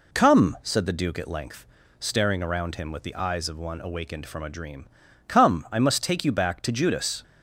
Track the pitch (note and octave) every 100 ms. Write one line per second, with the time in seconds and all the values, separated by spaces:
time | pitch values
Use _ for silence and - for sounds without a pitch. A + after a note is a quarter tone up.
0 | _ - C4 D4 F#2 - - A2+ F2+ E2+
1 | F2 D#2+ - D#2+ D2+ - - _ _ _
2 | - A2+ G#2 F#2+ E2+ F2 E2+ E2+ D#2 D2+
3 | F2+ - F#2 F2 E2 D#2+ E2 E2 F2+ E2+
4 | E2 D#2+ D2 D#2+ D#2 E2+ D#2 C#2 - _
5 | - _ - A#3 G#3+ E2+ - A2 C3+ -
6 | - F3+ D3+ G2+ F2+ - - A#2 E3+ E2
7 | - - - _